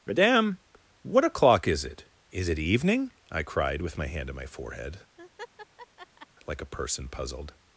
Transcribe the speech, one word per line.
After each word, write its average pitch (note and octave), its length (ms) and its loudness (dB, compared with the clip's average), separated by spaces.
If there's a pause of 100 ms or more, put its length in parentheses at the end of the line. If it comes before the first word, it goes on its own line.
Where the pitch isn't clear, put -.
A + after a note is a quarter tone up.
'Madame, G#3 500 4 (460)
what A#3 200 4
o'clock B2+ 440 6
is C#2+ 180 0
it? - 200 -12 (260)
Is F2+ 180 -4
it D#2+ 80 2
evening?' D#3+ 540 2 (200)
I E2 120 -4
cried D2 400 -2
with F2 160 -6
my D2+ 80 -4
hand C#2+ 240 -8
on C2 40 -10
my C2 120 -12
forehead, A#1+ 500 -12 (1500)
like C#2+ 160 -8
a - 60 -8
person B1+ 420 -6
puzzled. C2 460 -10 (220)